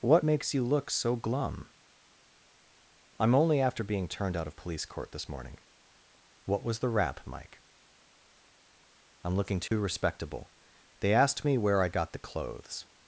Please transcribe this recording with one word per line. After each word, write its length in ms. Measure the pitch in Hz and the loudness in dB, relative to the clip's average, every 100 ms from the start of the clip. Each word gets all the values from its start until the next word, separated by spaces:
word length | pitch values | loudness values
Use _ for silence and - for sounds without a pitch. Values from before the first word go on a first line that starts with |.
"What 240 | 113 160 | 6 6
makes 320 | 151 151 - | 6 2 0
you 80 | 135 | 0
look 280 | 123 143 - | 2 0 0
so 260 | - 120 120 | -2 0 -2
glum?" 540 | 113 131 107 71 - _ _ _ _ _ _ _ _ _ _ _ _ _ _ - | -2 -2 -4 -6 -12 _ _ _ _ _ _ _ _ _ _ _ _ _ _ 0
"I'm 160 | 113 | 4
only 240 | 127 165 147 | 4 4 4
after 240 | 131 - | 2 -2
being 240 | 104 101 90 | -2 -2 -2
turned 300 | - 98 87 | -2 -2 -2
out 100 | 82 | -4
of 80 | |
police 300 | - 87 80 | -8 -6 -6
court 260 | - - 65 | -6 -8 -8
this 160 | 78 - | -10 -8
morning." 320 | 69 62 62 _ _ _ _ _ _ _ _ | -10 -10 -14 _ _ _ _ _ _ _ _
"What 180 | - 98 | -2 -2
was 160 | 120 113 | -2 -2
the 80 | 127 | 0
rap, 400 | 113 80 - - | 2 0 -2 -12
Mike?" 340 | 65 - - _ _ _ _ _ _ _ _ _ _ _ _ _ _ _ _ | -12 -14 -20 _ _ _ _ _ _ _ _ _ _ _ _ _ _ _ _
"I'm 100 | 87 | 0
looking 240 | 92 98 92 | 0 0 -2
too 220 | - 110 | 0 0
respectable. 720 | 98 - 90 - 76 65 - _ - - _ - | 0 0 -2 -2 -8 -8 -12 _ -20 -20 _ -2
They 120 | 101 | 2
asked 300 | 110 139 - | 4 4 2
me 140 | 147 131 | 0 2
where 240 | 104 101 | 4 2
I 80 | 90 | 2
got 240 | 87 82 | 0 -2
the 60 | - | -6
clothes. 680 | - 80 65 55 - - - _ | -8 -6 -6 -8 -12 -14 -16 _